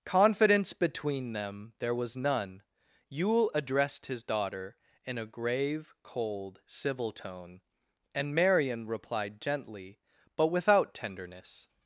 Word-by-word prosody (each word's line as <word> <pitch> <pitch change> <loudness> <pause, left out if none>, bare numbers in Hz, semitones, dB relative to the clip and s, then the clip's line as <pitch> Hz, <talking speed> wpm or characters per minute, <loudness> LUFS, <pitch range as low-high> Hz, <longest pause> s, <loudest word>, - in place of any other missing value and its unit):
Confidence 205 0 +6
between 140 -7 -1
them 105 +1 -7
there 120 0 -1
was 120 +1 -2
none; 120 -8 -2 0.5
Yule 215 +9 +2
addressed 140 -1 0
his 125 -3 -5
daughter 100 -2 -3 0.3
in 125 -1 -5
a 115 - -4
grave, 135 +7 -3
cold, 100 -5 -6
civil 125 -5 -2
tone, 90 -1 -12 0.5
and 145 +1 -2
Marian 145 -10 +4
replied 105 -2 -5
gently, 110 -9 -5 0.4
but 155 - +4
without 180 +4 +4
tenderness. 95 -5 -10
125 Hz, 115 wpm, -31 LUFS, 105-145 Hz, 0.5 s, Confidence